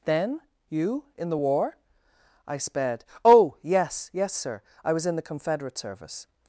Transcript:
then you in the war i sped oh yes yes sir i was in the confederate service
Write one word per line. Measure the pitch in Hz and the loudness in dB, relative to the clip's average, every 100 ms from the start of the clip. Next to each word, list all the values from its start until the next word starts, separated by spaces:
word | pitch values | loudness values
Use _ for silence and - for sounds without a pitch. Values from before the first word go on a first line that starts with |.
then | - 156 202 302 _ _ _ | 0 -2 -2 -6 _ _ _
you | 156 175 269 - - | -2 -2 -4 -8 -10
in | 170 | -4
the | |
war | 156 139 139 247 - _ _ _ _ _ _ - | -2 0 0 -2 -6 _ _ _ _ _ _ -10
i | 143 | -8
sped | - 143 131 117 - - | -6 -2 -2 -4 -10 2
oh | 226 233 165 - | 8 8 8 -2
yes | 147 185 170 - - | -2 0 0 -6 -10
yes | 180 190 | -6 -4
sir | - 135 104 _ - | -4 -8 -10 _ -8
i | - | -4
was | 160 | -2
in | 175 | -2
the | 165 | -4
confederate | - 151 - 156 135 - | -6 -8 -4 -4 -6 -10
service | 107 98 80 - - _ | -12 -14 -14 -16 -18 _